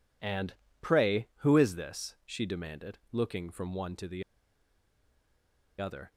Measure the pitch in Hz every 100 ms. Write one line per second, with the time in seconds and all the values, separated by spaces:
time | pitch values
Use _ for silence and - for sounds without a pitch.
0 | _ _ 104 98 95 - _ _ - 160
1 | 107 104 117 _ 143 151 123 87 76 -
2 | - _ - - 104 90 82 76 85 -
3 | _ 117 113 98 85 - 90 92 90 90
4 | 90 92 95 _ _ _ _ _ _ _
5 | _ _ _ _ _ _ _ - 98 71
6 | 67